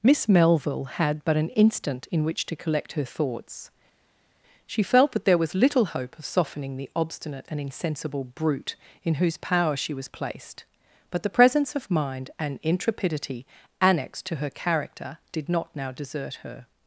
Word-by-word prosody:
Miss 275 +1 +6
Melville 165 -8 +5
had 150 +1 -1
but 155 -1 +2
an 155 +1 +1
instant 210 -12 +2
in 160 -3 +1
which 160 +1 -2
to 165 - -4
collect 155 -1 -3
her 150 -4 -2
thoughts. 130 -2 -5 1.0
She 215 - 0
felt 255 +7 +6
that - - -3
there 185 -3 +7
was 165 -2 -1
little 250 +3 +4
hope 130 -4 -6
of 155 - -14
softening 140 -6 -2
the 135 0 -8
obstinate 155 -4 -4
and 150 - -4
insensible 145 0 -4
brute 140 +3 -3 0.3
in 165 -2 +1
whose 165 0 0
power 175 -5 +2
she 145 +2 -3
was 135 0 -8
placed. - - -9 0.4
But 175 - -3
the 205 - -1
presence 255 +5 +6
of 260 -8 -5
mind 135 -5 -1
and 145 -4 -4
intrepidity 160 - -2 0.3
annexed 185 -1 +3
to 170 -4 -3
her 145 0 -4
character 160 -3 -3 0.2
did 155 -2 -5
not 170 -2 -1
now 135 -2 -5
desert 140 +1 -7
her. - - -12
155 Hz, 170 wpm, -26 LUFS, 140-180 Hz, 1.0 s, there